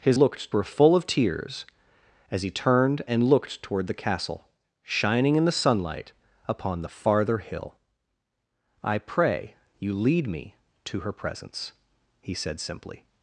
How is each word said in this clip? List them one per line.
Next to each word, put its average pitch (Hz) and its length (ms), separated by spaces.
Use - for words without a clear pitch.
His 131 180
looked 131 400
were 104 100
full 156 320
of 175 100
tears - 600
as 95 120
he 98 80
turned 131 540
and 117 180
looked 131 380
toward 95 260
the 90 140
castle 87 460
shining 123 540
in 156 100
the 165 160
sunlight 92 520
upon 92 340
the 80 140
farther 107 440
hill. - 360
"I 107 180
pray 113 560
you 101 160
lead 131 320
me 85 300
to 98 160
her - 120
presence," - 600
he 98 120
said 80 280
simply. - 420